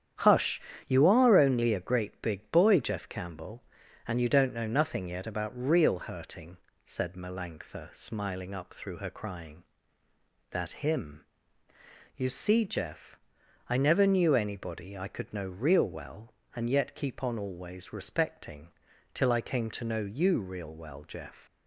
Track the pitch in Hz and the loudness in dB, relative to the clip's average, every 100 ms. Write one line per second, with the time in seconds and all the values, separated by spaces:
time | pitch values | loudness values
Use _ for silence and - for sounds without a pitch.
0 | _ - 220 175 - - - - - 131 | _ 4 6 6 2 -8 -12 -18 0 4
1 | 160 233 254 196 139 123 120 98 - 123 | 6 6 8 8 6 4 2 0 0 0
2 | 104 _ 117 101 _ 170 208 180 - 90 | 0 _ -4 -4 _ 4 6 4 2 -4
3 | - - 87 78 82 120 _ _ - - | -4 -8 -6 -8 -10 -12 _ _ -20 -14
4 | - 120 120 139 131 117 110 123 - 110 | -4 0 4 4 2 -2 -2 0 0 -4
5 | 90 87 104 107 107 123 127 175 147 90 | -4 -6 -6 -4 -6 -4 2 4 4 2
6 | - 90 - - 85 87 _ _ - - | -6 -10 -10 -12 -14 -16 _ _ -10 -4
7 | 87 92 90 92 87 78 - 87 78 - | -4 -4 -8 -6 -8 -10 -12 -12 -12 -12
8 | - 107 101 92 92 98 90 - - 85 | -8 -4 -4 -4 -6 -8 -10 -12 -10 -8
9 | 98 - 107 87 82 78 _ _ _ _ | -8 -8 -8 -8 -12 -16 _ _ _ _
10 | _ _ _ _ _ 90 87 - 147 156 | _ _ _ _ _ -6 -6 -4 -2 -2
11 | 78 73 _ _ _ _ _ _ - - | -4 -14 _ _ _ _ _ _ -20 -20
12 | - - 127 - - 226 220 - 82 - | -20 -4 -2 0 2 2 2 -2 -4 -8
13 | - - _ _ _ _ - 123 143 175 | -18 -20 _ _ _ _ -2 2 4 6
14 | 196 190 170 127 104 101 95 - 90 98 | 6 6 6 4 2 -4 -6 -8 -8 -8
15 | 98 - 110 107 95 90 135 185 107 82 | -6 -6 -6 -4 -4 -2 4 4 2 -4
16 | 71 85 113 _ _ - 117 139 - - | -10 -14 -16 _ _ -6 0 0 0 -4
17 | 139 - 127 117 101 87 87 90 - 104 | -6 -4 -4 -4 -6 -8 -10 -10 -10 -8
18 | - - 160 - - 76 76 _ _ _ | -4 -2 -2 -4 -14 -14 -16 _ _ _
19 | _ - 127 120 - 131 113 - 117 110 | _ 0 2 2 0 -2 -2 -4 -4 -2
20 | 101 117 185 147 92 92 78 80 78 71 | -4 0 2 2 -2 -6 -8 -10 -10 -12
21 | 73 87 76 - _ _ | -10 -12 -12 -16 _ _